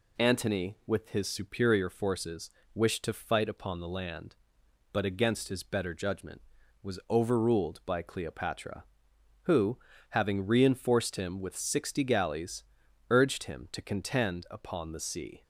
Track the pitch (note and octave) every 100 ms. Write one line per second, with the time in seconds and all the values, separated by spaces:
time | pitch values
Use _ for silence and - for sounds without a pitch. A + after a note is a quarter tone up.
0 | _ - A#2+ B2 A2+ G2+ F2+ G2+ - A2
1 | - G#2+ F#2+ - G2+ - A#2+ G#2+ F2+ -
2 | G2+ F#2 E2 E2 - _ _ G2+ A2 -
3 | - - - A2 A2 - G2+ F2 E2+ F#2
4 | F2+ D#2+ - _ _ _ _ _ _ G2+
5 | G2 F#2 A#2 G#2 - F#2 - G2+ F2+ E2
6 | G2+ F#2 E2+ - - - _ _ G2 F2+
7 | - A2+ A2+ A#2+ A2+ A2+ E2 - - F2
8 | E2+ - E2 - F2 C#2+ - - - _
9 | _ _ _ _ - D3+ G2+ B2+ - -
10 | _ A2 G2+ G2 F#2+ A#2+ C3+ B2+ - A#2+
11 | - - F2+ F#2+ F#2 - - D3+ - -
12 | B2+ A2 F2 D#2 F2 - _ _ _ _
13 | _ B2 C3+ - - C2 - - - G2+
14 | - C3+ G#2+ F2 - - - F2+ D#2+ D#2+
15 | - E2+ B1 -